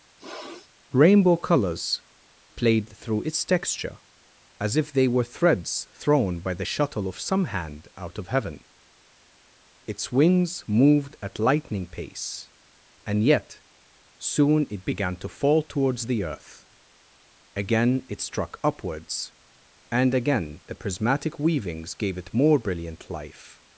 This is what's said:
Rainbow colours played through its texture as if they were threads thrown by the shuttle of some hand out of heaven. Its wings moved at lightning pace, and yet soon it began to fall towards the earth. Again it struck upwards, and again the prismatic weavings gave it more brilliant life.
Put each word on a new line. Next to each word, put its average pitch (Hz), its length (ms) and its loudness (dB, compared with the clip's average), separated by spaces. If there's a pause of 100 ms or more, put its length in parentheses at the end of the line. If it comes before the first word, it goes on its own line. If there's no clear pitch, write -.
(920)
Rainbow 175 440 8
colours 101 640 0 (520)
played 113 360 0
through 110 320 -4
its - 240 -6
texture - 540 -4 (600)
as 107 160 -2
if 147 160 -2
they 131 160 2
were 123 160 2
threads - 680 0
thrown 104 460 0
by 92 120 -4
the 90 140 -4
shuttle 107 440 -2
of 92 120 -6
some 190 260 0
hand 80 440 -8 (100)
out 90 180 -10
of 92 120 -10
heaven. 107 360 -4 (1200)
Its - 240 -8
wings 170 560 2
moved 139 540 4
at - 180 -8
lightning 110 480 0
pace, - 640 -12 (560)
and 104 180 0
yet 131 380 0 (560)
soon 147 540 2
it 98 120 -8
began 95 320 -2
to 95 140 -10
fall 151 320 2
towards 131 460 -2
the 113 180 0
earth. - 400 -10 (880)
Again 113 540 0
it - 140 -8
struck - 400 -6
upwards, 82 680 -6 (580)
and 127 240 2
again 117 500 -2
the - 100 -10
prismatic 113 640 -2
weavings 98 540 -2
gave 95 240 -4
it - 160 -10
more 147 240 6
brilliant 85 540 -4
life. 76 500 -12 (160)